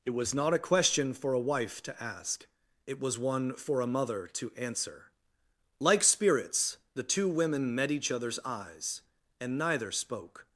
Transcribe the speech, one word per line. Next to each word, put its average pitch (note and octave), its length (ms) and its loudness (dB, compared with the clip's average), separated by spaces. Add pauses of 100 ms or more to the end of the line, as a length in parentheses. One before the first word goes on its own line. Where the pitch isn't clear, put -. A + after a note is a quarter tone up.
It B2+ 80 -2
was A#2+ 220 -2
not C#3+ 200 2
a D#3+ 60 4
question D3 540 4
for C3+ 200 -2
a B2+ 60 4
wife B2 440 0
to - 200 -10
ask: G2+ 440 -6 (400)
it C3+ 140 -6
was B2+ 180 -2
one C3 360 0
for C3+ 260 0
a B2 60 0
mother A#2+ 400 0
to - 280 -8
answer. - 560 -8 (720)
Like F#3 240 6
spirits, - 720 2 (160)
the B2+ 100 -6
two G3 240 0
women D3+ 480 2
met C#3 160 0
each C#3+ 200 -2
other's A#2+ 340 -2
eyes, F#2+ 560 -8 (400)
and B2+ 160 -2
neither D3 340 0
spoke. - 540 -8 (100)